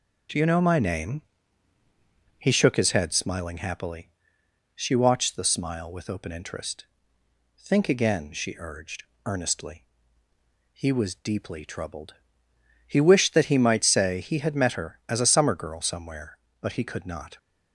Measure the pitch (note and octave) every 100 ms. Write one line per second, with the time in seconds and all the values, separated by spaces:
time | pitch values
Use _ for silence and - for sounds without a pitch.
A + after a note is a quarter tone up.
0 | _ _ - D3 D#3+ E3+ F3 E3 F#2+ E2
1 | E2 D3+ _ _ _ _ _ _ _ _
2 | _ _ _ _ C#3 - C3+ - F#2+ G#2
3 | F2 - - F#2 E2+ E2 F#2 F2 F2+ E2
4 | - _ _ _ _ _ _ - - B2
5 | B2 B2 - - - - E2+ E2+ E2 F2+
6 | - F#2 F2 E2+ F#2+ - - - - _
7 | _ _ _ _ _ _ - G3+ F#3+ B2
8 | A2+ F#2+ D2 D#2 - - E2 D#2 D#2 -
9 | - _ - F#2+ E2 - D2+ D#2 _ _
10 | _ _ _ _ _ _ _ _ C3+ C3
11 | G2 - - G#2+ - D#2+ D2+ - D#2 D2+
12 | D#2 _ _ _ _ _ _ _ _ C#3+
13 | D#3 F#3+ - E3 - C#3 A#2+ A2 - A#2
14 | F#2+ F#2 - D#3 D#3 C#3+ B2 - E2 -
15 | - A#2 B2 D#3+ D3 F2+ D#2+ E2 - F2
16 | E2 D#2 D#2 - _ _ G#2 - A#2+ G2
17 | F2 E2 - - _ _ _